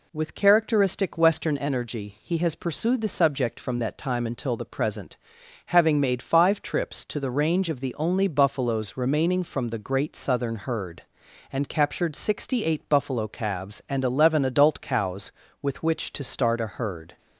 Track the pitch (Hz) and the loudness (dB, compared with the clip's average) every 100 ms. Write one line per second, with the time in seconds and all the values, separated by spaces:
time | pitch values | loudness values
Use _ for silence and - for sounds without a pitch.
0 | _ 151 156 - 202 214 220 214 196 - | _ -6 -6 2 6 6 4 2 2 0
1 | 190 - 165 160 165 147 143 131 120 117 | -4 4 4 4 -2 -2 0 -2 -4 -6
2 | 104 - - 165 170 - 175 - 226 247 | -8 -14 -4 0 0 -2 -6 -2 0 0
3 | 214 - 160 139 120 - - 120 110 - | -2 2 2 2 -4 -2 -4 -2 -4 -4
4 | 139 120 117 117 139 113 117 - 113 104 | -4 -2 -2 -4 -4 -4 -6 -2 -2 -2
5 | 92 - _ - - - - 175 160 147 | -12 -16 _ -20 -20 -20 2 4 4 2
6 | 135 123 - 165 180 202 - 135 90 - | 2 0 2 4 4 2 -2 -4 -4 -8
7 | - 147 135 127 156 185 170 131 131 - | -8 -4 -2 0 0 0 0 -2 -4 -2
8 | 165 185 196 143 139 - 120 113 107 - | -2 0 0 4 2 2 0 0 -2 -2
9 | 127 151 170 180 175 139 120 113 104 135 | 0 2 2 0 -2 -4 -2 -4 -2 -2
10 | 147 - - 123 117 110 131 117 92 85 | -2 -6 -2 0 0 -4 -4 -4 -4 -10
11 | _ _ - - - 139 143 - 143 - | _ _ -20 -20 -8 -4 -2 0 0 0
12 | 170 151 - 208 - 247 165 156 _ 143 | -4 -2 -4 -4 -2 -2 0 -2 _ 0
13 | - 123 107 - 107 92 98 - - 139 | 2 -4 -4 -4 -4 -4 -6 -12 -6 -2
14 | 127 131 156 151 135 127 151 - - 123 | 0 4 4 4 0 4 4 4 -2 0
15 | 95 95 - _ _ _ 143 - 160 160 | 0 -4 -10 _ _ _ -6 -2 -2 -2
16 | - - 131 - 117 117 110 - 113 85 | -6 -8 -8 0 0 2 -4 -4 -4 -4
17 | 87 - _ | -12 -20 _